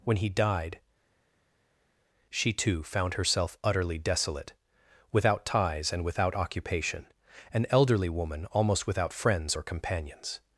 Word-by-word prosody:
When 115 -2 +2
he 105 +2 -1
died, 95 -5 0 1.5
she 115 - +1
too 100 -6 0
found 90 +3 -2
herself 90 -2 +2
utterly 90 -5 +1
desolate, 80 - -1 0.6
without - - +3
ties 80 -3 +1
and 85 0 -3
without 90 +1 0
occupation, - - -3 0.5
an 115 +1 +2
elderly 120 -9 +5
woman 80 -1 -5
almost 105 -2 +2
without 95 -5 -1
friends 85 -10 +1
or - - -6
companions. 85 -4 -6
90 Hz, 125 wpm, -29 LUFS, 85-105 Hz, 1.5 s, elderly